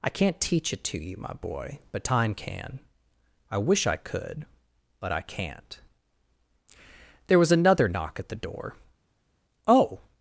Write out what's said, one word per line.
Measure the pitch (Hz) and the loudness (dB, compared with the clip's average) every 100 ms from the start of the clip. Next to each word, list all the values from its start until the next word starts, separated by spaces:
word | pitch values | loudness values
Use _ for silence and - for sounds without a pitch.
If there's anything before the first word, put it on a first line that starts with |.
I | - | -4
can't | - 196 - | 0 0 0
teach | - 170 - | 0 0 -2
it | - | -6
to | - - | -6 -8
you, | 82 92 | -10 -10
my | - - | -12 -10
boy, | 87 73 - 143 - | -8 -8 -10 -12 -10
but | 113 | -8
Time | - 127 113 | 0 0 0
can: | 101 - 92 - 131 _ _ _ _ _ _ _ | -2 -8 -10 -12 -14 _ _ _ _ _ _ _
I | 101 | -4
wish | 117 202 | 0 0
I | - 80 | 0 -4
could, | - 101 80 151 - _ _ _ _ _ | -6 -8 -8 -12 -14 _ _ _ _ _
but | 92 | -6
I | 82 | -6
can't." | - - 85 - _ - - _ _ _ _ _ _ _ _ - - - - _ - | -6 -8 -8 -10 _ -20 -20 _ _ _ _ _ _ _ _ -20 -20 -20 -20 _ 4
There | 180 | 6
was | 160 | 6
another | 170 175 190 107 | 6 6 4 2
knock | 87 80 - | 0 -6 -10
at | - | -12
the | |
door. | 104 85 - - - _ _ _ _ _ _ _ _ - | -10 -10 -10 -12 -14 _ _ _ _ _ _ _ _ 6
"Oh!" | 247 - 98 _ _ | 6 6 -2 _ _